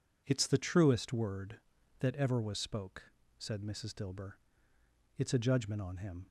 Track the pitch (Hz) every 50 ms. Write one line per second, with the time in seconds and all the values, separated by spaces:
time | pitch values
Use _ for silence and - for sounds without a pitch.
0 | _ _ _ _ _ - 135 - - - 143 135 - - - 180 165 143 123 107
1 | - - 127 117 113 101 98 98 98 98 110 - _ _ _ _ _ _ _ _
2 | - 127 123 135 139 123 127 120 110 107 101 - - - - 107 98 95 _ -
3 | - - _ _ _ _ _ _ - - 113 101 101 107 101 - - 104 - -
4 | 107 92 92 101 95 98 - _ _ _ _ _ _ _ _ _ _ _ _ _
5 | _ _ _ - 135 - - 123 110 127 131 127 110 101 107 104 98 90 90 90
6 | 104 101 85 87 95 -